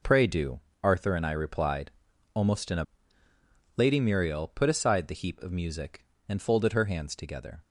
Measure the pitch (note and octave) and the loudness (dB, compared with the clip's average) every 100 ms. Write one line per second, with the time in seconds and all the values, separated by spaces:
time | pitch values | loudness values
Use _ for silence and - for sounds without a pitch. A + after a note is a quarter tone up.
0 | - C3+ A#2 E2 C#2 B1+ _ _ G2 F2+ | 4 4 4 2 -2 -6 _ _ 2 2
1 | G2+ F2 D#2+ D#2 D#2 - D2+ C#2+ C#2+ _ | 2 0 0 -2 -4 -2 -2 -2 -8 _
2 | _ _ _ G#2+ G2+ G#2 - E2+ D#2 _ | _ _ _ 0 0 0 -2 -4 -4 _
3 | _ _ _ _ _ _ _ - C3 C#3+ | _ _ _ _ _ _ _ 2 2 4
4 | A#2 G2 E2+ D2+ D#2+ - C#3+ D3+ A#2+ G2 | 2 2 0 -2 -6 0 0 2 2 2
5 | D#2 - F2+ - F2+ F2 E2+ D#2 D2 - | 0 -6 -6 -6 -6 -4 -4 -6 -10 -12
6 | _ _ - G2 - A2+ G#2+ A2 G#2 F2 | _ _ -8 -6 2 2 2 2 0 -2
7 | D2 - D2 C2+ B1+ D2 _ | -6 -10 -10 -10 -10 -16 _